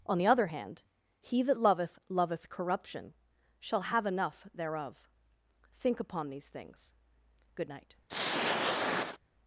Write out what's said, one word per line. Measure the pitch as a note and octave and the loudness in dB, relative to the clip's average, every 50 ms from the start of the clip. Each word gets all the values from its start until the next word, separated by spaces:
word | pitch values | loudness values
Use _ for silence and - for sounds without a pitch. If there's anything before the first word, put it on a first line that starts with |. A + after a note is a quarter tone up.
| _ | _
On | - G3+ | 0 0
the | F3 F3+ | 4 6
other | G#3 B3 B3 G#3 | 6 6 6 4
hand, | D#3+ D#3 C#3 G#2 F#2 E2 - _ _ _ _ _ _ _ _ | 0 0 -6 -8 -8 -10 -14 _ _ _ _ _ _ _ _
he | _ - B3 B3 B3+ | _ 0 0 2 4
that | C4 B3+ | 4 2
loveth | A3+ A#3 G#3 F#3 D#3+ F3 E3 - - _ _ | 6 6 6 6 6 2 -4 -6 -18 _ _
loveth | F#3+ F3+ F3 E3 E3+ - - - | 2 2 2 2 0 -6 -6 -12
corruption | - - F3+ F3 F#3 G#3 - - - C3 F#2 - - _ _ _ _ _ _ _ _ _ | -8 -6 0 0 -2 -2 -2 -10 -10 -10 -10 -12 -18 _ _ _ _ _ _ _ _ _
shall | - - A#3 G3+ F3+ | -6 -2 -2 -2 0
have | - A#3 A#3 G#3 | 2 0 0 2
enough | G3+ F#3 F#3 F#3 D#3 - - - G3 - | 2 0 0 -2 -2 -4 -10 -20 -16 -8
thereof. | E3 E3 D#3 D#3+ D#3 D3 B2+ - - - _ _ _ _ _ _ _ _ _ _ _ _ _ _ | -6 -4 -4 -4 -4 -6 -8 -10 -16 -20 _ _ _ _ _ _ _ _ _ _ _ _ _ _
Think | - - B3+ A#3+ - | -2 0 0 0 0
upon | G#3 - - E3+ D3+ C#3+ | -4 -6 -6 -6 -6 -6
these | C3+ C#3+ - | -8 -12 -14
things. | - - C#3 F#2 - - - - - _ _ _ _ _ _ _ _ _ _ _ _ _ | -12 -14 -14 -14 -14 -18 -18 -18 -18 _ _ _ _ _ _ _ _ _ _ _ _ _
Good | - E3 C#3+ | -6 -6 -6
night.' | C#3+ C3+ - _ - _ _ _ - - - - - - - - - - - - - - - - - - - - - - _ _ _ _ _ | -6 -14 -16 _ -20 _ _ _ -4 -2 -2 0 0 0 0 0 0 0 0 0 0 0 0 0 0 -2 -4 -4 -8 -14 _ _ _ _ _